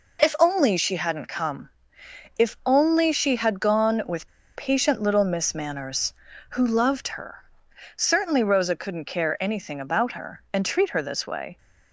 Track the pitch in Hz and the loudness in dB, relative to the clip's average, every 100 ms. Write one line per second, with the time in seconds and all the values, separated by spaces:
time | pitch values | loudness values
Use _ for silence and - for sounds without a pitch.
0 | _ - 311 - 339 392 269 180 - 175 | _ 2 2 6 4 6 2 2 -2 -2
1 | 170 156 - - 160 143 147 _ _ - | -4 -4 -8 -6 -4 -6 -12 _ _ -20
2 | - - - - 226 - - 269 320 320 | -20 -20 -16 0 0 0 4 4 6 4
3 | 330 302 285 240 226 196 214 214 220 226 | 2 2 0 2 0 2 2 4 4 0
4 | - 170 - _ _ - - 269 - 254 | -2 -6 -8 _ _ -10 -2 2 2 2
5 | 208 208 196 170 165 160 147 143 135 139 | 2 2 2 0 -4 -4 -8 -8 -6 -6
6 | - - - - - - 247 226 247 269 | -6 -8 -20 -20 -8 -2 2 4 2 0
7 | - - - - _ _ _ - - - | -6 -10 -12 -16 _ _ _ -20 -20 -6
8 | - 349 359 285 208 196 180 165 - 170 | 0 0 2 0 4 2 2 -4 -4 -8
9 | 151 180 160 - 196 214 - 143 135 170 | -6 -2 -2 -2 -4 -4 -6 -10 -2 0
10 | 247 175 - - _ 196 190 - 381 170 | -2 -4 -14 -16 _ -4 -2 0 0 0
11 | 135 - - 76 67 185 _ _ _ | -4 -6 -6 -6 -8 -14 _ _ _